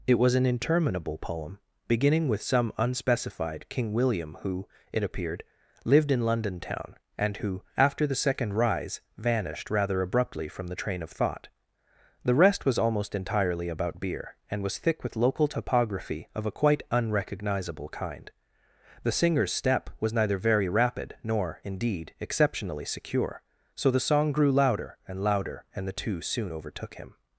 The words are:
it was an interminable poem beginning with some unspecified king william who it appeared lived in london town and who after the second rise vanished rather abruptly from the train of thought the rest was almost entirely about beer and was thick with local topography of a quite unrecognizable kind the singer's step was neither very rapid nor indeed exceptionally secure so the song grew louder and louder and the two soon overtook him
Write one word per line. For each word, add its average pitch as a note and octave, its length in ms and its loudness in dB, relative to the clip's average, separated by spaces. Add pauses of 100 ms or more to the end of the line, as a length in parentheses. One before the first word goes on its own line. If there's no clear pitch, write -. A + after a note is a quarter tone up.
it B2 120 6
was B2 160 6
an B2+ 120 4
interminable A#2+ 720 0
poem E2+ 400 -6 (280)
beginning C#3+ 400 4
with A2+ 140 0
some B2 360 0
unspecified G2+ 920 -2
king A2+ 240 -2
william G#2 480 0
who F#2+ 260 -2 (240)
it G#2 120 0
appeared F2 400 -4 (420)
lived C#3+ 240 6
in B2 160 2
london A2 340 0
town - 360 -8 (240)
and G#2 180 0
who F#2+ 240 -2 (160)
after C#3+ 300 2
the C#3 80 -2
second A#2+ 380 0
rise G2 480 0 (160)
vanished G#2+ 520 -2
rather G2 320 2
abruptly F#2 460 0
from F2+ 200 -8
the F2+ 80 -4
train F2+ 280 -4
of D#2+ 80 -8
thought - 380 -2 (760)
the B2 100 4
rest F#3 320 6
was B2 140 4
almost A2 340 0
entirely F#2+ 560 0
about E2+ 300 -4
beer F2 380 -6 (120)
and G#2 140 -2
was G2 160 -4
thick - 240 0
with A#2+ 120 -6
local B2+ 320 2
topography A2 840 -2
of G#2+ 140 -4
a G#2 40 -2
quite D3 380 2
unrecognizable G2 1000 -2
kind - 420 -8 (720)
the A#2+ 80 2
singer's D#3 420 2
step - 460 0
was A2 140 -2
neither G#2+ 260 2
very G#2 300 2
rapid A2 540 0
nor G#2+ 400 -2
indeed G2 580 -4
exceptionally F#2+ 640 0
secure - 580 -4 (320)
so - 140 2
the B2+ 100 2
song D3+ 320 2
grew C#3+ 200 4
louder B2 560 0
and F#2+ 160 -6
louder G2 520 0
and F#2+ 120 -4
the F#2+ 60 -4
two F#2 280 -4
soon G2 320 -4
overtook D#2 440 -8
him - 200 -14 (240)